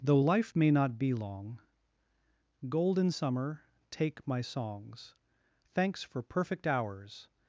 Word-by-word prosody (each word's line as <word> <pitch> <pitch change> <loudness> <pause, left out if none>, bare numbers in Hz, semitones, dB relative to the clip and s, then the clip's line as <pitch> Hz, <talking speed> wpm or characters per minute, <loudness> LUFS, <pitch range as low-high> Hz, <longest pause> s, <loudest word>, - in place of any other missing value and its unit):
Though 145 +1 +6
life 185 +12 +4
may 155 -2 +6
not 140 -5 +4
be 135 +1 +1
long, 105 0 -7 1.1
Golden 180 +5 +3
summer, 150 -2 -2 0.3
take 155 -2 -3
my 130 -2 -1
songs! 115 -1 -8 0.6
Thanks 185 +1 0
for 125 - -7
perfect 180 +7 -3
hours! 105 -7 -3
140 Hz, 120 wpm, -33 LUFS, 120-160 Hz, 1.1 s, Though